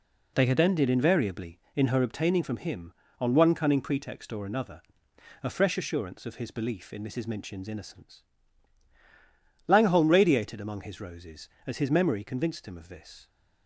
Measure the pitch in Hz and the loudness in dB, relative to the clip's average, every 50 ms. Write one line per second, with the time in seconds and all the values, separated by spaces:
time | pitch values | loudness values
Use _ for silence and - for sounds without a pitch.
0 | _ _ _ _ _ _ _ 139 131 123 131 139 165 196 190 160 139 123 127 127 | _ _ _ _ _ _ _ 2 2 2 4 4 4 4 4 2 2 2 2 2
1 | 123 165 190 175 117 98 90 - 90 85 82 _ _ _ _ 147 135 117 123 131 | 4 2 2 2 0 -2 -4 -8 -10 -12 -14 _ _ _ _ 0 0 2 2 0
2 | 127 113 - - 156 170 185 180 - - 120 - - 180 127 90 85 87 _ _ | 0 0 -2 -2 0 0 0 0 0 -2 -6 -6 -4 -6 -6 -6 -10 -16 _ _
3 | _ _ _ _ 127 120 123 151 165 165 165 - 160 147 143 139 131 - 147 139 | _ _ _ _ -2 2 6 6 6 6 4 2 2 2 2 0 0 -2 -4 -4
4 | - 123 117 - - - 117 104 101 98 107 135 131 - 80 76 _ _ _ _ | -4 -8 -14 -14 -12 -10 -8 -8 -6 -6 -6 -6 -6 -8 -12 -20 _ _ _ _
5 | _ _ _ _ - - - - - 127 - - 190 190 - 185 147 - - 139 | _ _ _ _ -20 -20 -18 -8 -8 -8 0 0 0 2 2 -4 -6 -4 -4 -4
6 | 101 90 - - - 120 - - 120 110 - 117 110 123 113 90 - - - 104 | -4 -4 -10 -10 -12 -12 -8 -8 -10 -8 -6 -6 -4 -4 -6 -8 -10 -14 -12 -10
7 | 104 107 - 127 107 110 117 104 101 - 107 95 95 107 110 104 95 - - 92 | -10 -8 -8 -8 -6 -6 -8 -8 -8 -10 -10 -10 -8 -8 -8 -10 -10 -14 -18 -20
8 | - _ - - _ _ _ _ _ _ _ _ _ _ _ _ _ _ _ _ | -20 _ -20 -20 _ _ _ _ _ _ _ _ _ _ _ _ _ _ _ _
9 | _ _ _ _ _ _ _ _ _ _ _ _ _ - 185 214 226 190 170 180 | _ _ _ _ _ _ _ _ _ _ _ _ _ 4 6 6 6 6 4 4
10 | 160 156 165 190 208 180 143 120 104 - - 101 101 104 104 98 82 - 98 - | 6 6 6 6 6 6 4 2 0 -4 -10 -10 -8 -8 -8 -8 -10 -12 -12 -12
11 | 107 87 85 85 85 82 80 - - _ _ _ _ - 123 - 147 123 147 170 | -12 -12 -12 -14 -16 -18 -18 -18 -20 _ _ _ _ -10 -4 -4 0 2 2 4
12 | 185 165 117 101 107 - 131 127 151 170 - - - 107 90 85 82 87 90 78 | 4 2 0 -2 -4 -6 -4 -4 -4 -4 -4 -8 -14 -14 -14 -14 -14 -16 -20 -20
13 | - - - - - _ _ _ _ _ _ _ _ | -18 -20 -20 -20 -20 _ _ _ _ _ _ _ _